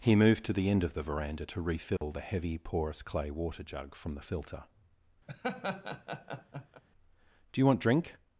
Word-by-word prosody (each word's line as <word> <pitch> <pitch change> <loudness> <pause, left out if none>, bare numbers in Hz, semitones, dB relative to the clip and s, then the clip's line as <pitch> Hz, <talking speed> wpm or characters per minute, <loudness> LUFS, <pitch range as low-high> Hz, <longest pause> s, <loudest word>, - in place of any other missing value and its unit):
He 115 -3 +7
moved 110 +1 +8
to - - +2
the 95 -1 +2
end 100 -2 +5
of 85 - -1
the - - -3
veranda 75 0 -4
to - - -6
refill 80 -3 -2
the - - -7
heavy, 85 -3 -3
porous 80 -2 -1
clay 75 -1 -3
water 80 +2 -5
jug 70 +1 -10
from 80 - -7
the 70 - -10
filter. - - -7 2.9
"Do 130 - +1
you 135 - +8
want 135 -4 +8
drink?" 140 +9 +3
85 Hz, 165 wpm, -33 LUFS, 75-105 Hz, 2.9 s, moved